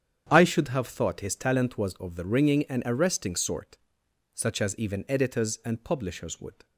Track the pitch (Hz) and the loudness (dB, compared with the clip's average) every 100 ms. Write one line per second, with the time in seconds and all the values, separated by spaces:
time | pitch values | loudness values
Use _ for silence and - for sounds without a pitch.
0 | _ _ - 156 180 - 143 131 117 - | _ _ 6 8 8 4 0 -2 -4 -2
1 | 110 87 98 - 131 131 123 - 101 - | -2 -2 -6 -2 0 2 0 -2 -4 -4
2 | 92 87 87 123 147 143 143 127 120 120 | -10 -8 -2 2 4 2 0 -4 -2 0
3 | 180 - 98 85 - 85 - - _ _ | 0 0 -4 -4 -4 -6 -8 -20 _ _
4 | _ _ _ - 117 - 104 - 107 98 | _ _ _ -6 -4 -2 -4 -2 -4 -4
5 | - 135 127 123 110 - 117 113 - 165 | -2 0 0 0 -2 -4 -6 -6 -4 -4
6 | 92 - 82 - - _ - | -4 -8 -12 -10 -14 _ -20